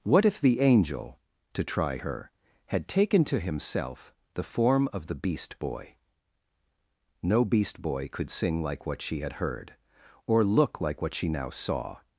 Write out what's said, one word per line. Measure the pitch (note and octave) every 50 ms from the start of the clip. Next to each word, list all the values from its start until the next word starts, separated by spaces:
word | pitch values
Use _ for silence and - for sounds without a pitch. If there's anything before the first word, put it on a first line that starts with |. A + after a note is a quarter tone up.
| _
What | G2+ B2 F#3 G#3
if | G#3+ - -
the | - C3 A#2+ B2+
angel, | C#3 C3+ B2+ A2 F2 C#2+ C#2+ A#1+ A1 A#1+ - _ _ _ _ _ _ _ _
to | - E2
try | - - G2 E2 C#2+ C2+
her, | C2 - D#2+ B1 A1 G1+ - _ _ _ _ _ _ _
had | _ - F#2 D#2+
taken | - - G3 G3+ G#3 - F#3 D3+
to | - D3 G#2+
himself | E2 F2+ D#2 D2+ - - - F#2+ C#2+ B1+ C2 - - - _ _ _ _ _
the | - E2+
form | - - A#2+ A#2 B2 C3+ C3+ C#3 C3+
of | - F#2+ D#2+
the | - E2
beast | C#2 - F#2+ E2 D2+ - - - _
boy? | D2+ C#2 A#1 - - - _ _ _ _ _ _ _ _ _ _ _ _ _ _ _ _ _ _ _ _ _ _ _ _ _ _
No | - F2+ G#2 A#2+ A#2+
beast | G2 - G#2+ G2+ - - -
boy | E2 D#2+ C#2 C2+ C#2
could | C#2 - - D#2+ C#2
sing | - - - F2+ D#2+ E2 D#2+
like | D2 D2 - -
what | D#2 C#2+ - -
she | - E2 C#2+
had | C#2+ C#2+ -
heard, | - F2+ D2 B1+ G#1 G1+ - - _ _ _ _ _ _ - - _ _
or | - A2+ A2+ G#2+
look | G2 G#2 B2+ D3+ - - -
like | E2+ D2+ D2 -
what | E2 D#2+ -
she | - -
now | E2+ D#2 C#2+ C2+ B1+
saw! | - - - - D#2+ B1+ A#1 G1+ G1+ - _ _ _